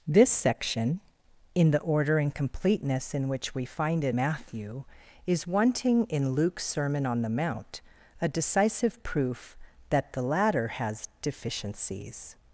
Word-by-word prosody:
This 225 Hz, -, +8 dB
section, 125 Hz, -, +1 dB, 0.5 s
in 170 Hz, -3 st, +6 dB
the 150 Hz, -, +4 dB
order 150 Hz, 0 st, +2 dB
and 145 Hz, -2 st, +1 dB
completeness 140 Hz, -1 st, -1 dB
in 135 Hz, -2 st, -1 dB
which 135 Hz, -1 st, -3 dB
we 130 Hz, -2 st, -4 dB
find 155 Hz, +4 st, -1 dB
it 130 Hz, -3 st, 0 dB
Matthew, 125 Hz, -3 st, -3 dB, 0.4 s
is 180 Hz, -2 st, 0 dB
wanting 235 Hz, +4 st, +3 dB
in 140 Hz, -4 st, 0 dB
Luke's 165 Hz, +6 st, 0 dB
Sermon 145 Hz, -1 st, -1 dB
on 120 Hz, -2 st, 0 dB
the 115 Hz, -, -2 dB
Mount; 115 Hz, -, -3 dB, 0.4 s
a 170 Hz, -, +2 dB
decisive 215 Hz, -, +1 dB
proof 125 Hz, -6 st, -3 dB, 0.3 s
that -, -, +1 dB
the 130 Hz, -, -4 dB
latter 155 Hz, -, +2 dB
has 110 Hz, -3 st, -5 dB
deficiencies. 115 Hz, -7 st, -6 dB
145 Hz, 140 wpm, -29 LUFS, 130-175 Hz, 0.5 s, This